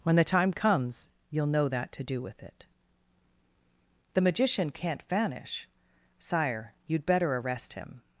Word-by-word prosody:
When 165 -1 +4
the 170 - +8
time 185 +2 +4
comes 155 - +2 0.2
you'll 150 -1 -1
know 150 -1 +2
that 125 -1 -3
to 135 - -5
do 130 -1 -4
with - - -12
it. - - -17 1.5
The 185 - +4
Magician 185 - +3
can't 165 -1 -5
vanish, 185 - -3 0.5
Sire. 120 -9 -1
You'd 160 -2 -2
better 180 -6 +3
arrest 125 -1 -2
him.' - - -13
155 Hz, 145 wpm, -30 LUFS, 130-180 Hz, 1.5 s, the